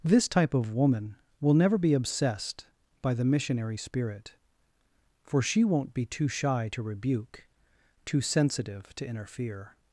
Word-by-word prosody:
This 220 +8 +6
type 170 -6 +3
of 120 -5 +1
woman 110 -4 +1 0.2
will 145 -1 +4
never 190 +8 +6
be 170 -6 +3
obsessed 125 -4 -1 0.4
by 130 -2 0
the 125 0 -2
missionary 125 -5 0
spirit: 110 -1 -6 0.9
for 145 -3 +1
she 215 - +3
won't 160 -11 +1
be 125 - -2
too 150 +6 -2
shy 130 -3 -1
to 120 - -5
rebuke, 110 +2 -5 0.6
too 145 - 0
sensitive 120 - -1
to 140 - -8
interfere. 105 -3 -9
130 Hz, 145 wpm, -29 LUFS, 110-145 Hz, 0.9 s, This